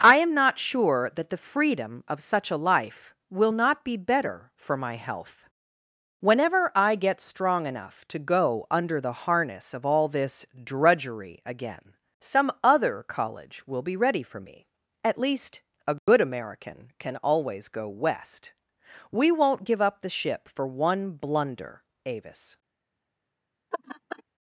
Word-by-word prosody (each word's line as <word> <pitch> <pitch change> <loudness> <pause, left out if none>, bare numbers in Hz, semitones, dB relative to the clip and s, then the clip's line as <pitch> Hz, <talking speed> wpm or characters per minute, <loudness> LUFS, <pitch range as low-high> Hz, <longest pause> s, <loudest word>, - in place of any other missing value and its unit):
I 245 - +14
am 330 +3 +3
not 270 -2 +5
sure 130 - +1
that 165 -1 -7
the 185 - -8
freedom 250 - -1
of 150 -1 -5
such 200 +7 0
a 165 - -1
life 180 +4 0 0.2
will 215 +4 +3
not 280 +7 +2
be 245 -4 -4
better 195 - -2
for 145 -2 -4
my 120 -3 -6
health. 115 - -10 0.8
Whenever 330 - +4
I 205 +2 +5
get 195 -1 0
strong 180 -4 -1
enough 130 -3 -10
to 165 - -7
go 150 -8 +1
under 165 -3 0
the 125 +5 -7
harness 170 -5 0
of 130 - -10
all 155 +2 +3
this 135 -3 -4 0.2
drudgery 135 - +1
again, 120 -6 -11 0.3
some 275 +1 +2
other 300 - +5
college - - -8
will 130 -2 -5
be 185 +5 -5
ready 255 +5 +2
for - - -14
me. - - -21 0.4
At 225 -2 +1
least, 265 +1 -2 0.2
a 150 - +1
good 145 - +5
American 120 0 -7
can 130 -2 -8
always 145 -10 -1
go 110 -2 -8
West. 100 - -5 0.6
We 285 +10 +4
won't 275 - +2
give 230 -2 0
up 200 0 +2
the 185 -2 -5
ship - - -3
for 135 - -6
one 175 +9 -1
blunder, 145 -4 -5 0.2
Avis." - - -9
170 Hz, 145 wpm, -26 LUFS, -, 0.8 s, I